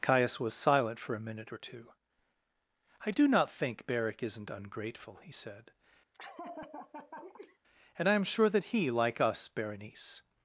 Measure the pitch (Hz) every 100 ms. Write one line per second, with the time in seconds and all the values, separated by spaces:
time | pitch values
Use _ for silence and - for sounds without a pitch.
0 | - 131 123 - 117 - - 143 113 117
1 | - 110 113 110 110 110 - 120 113 _
2 | _ _ _ _ _ _ _ _ _ _
3 | 214 214 294 226 147 - 139 107 - 120
4 | 113 104 113 107 104 101 101 113 107 -
5 | - 98 180 - 113 101 117 _ _ _
6 | _ - - - 349 330 302 285 - 294
7 | - 302 370 - 349 _ _ _ _ -
8 | 175 208 190 - 214 202 - 233 147 117
9 | 117 - 120 104 - - 107 104 104 -
10 | - - _ _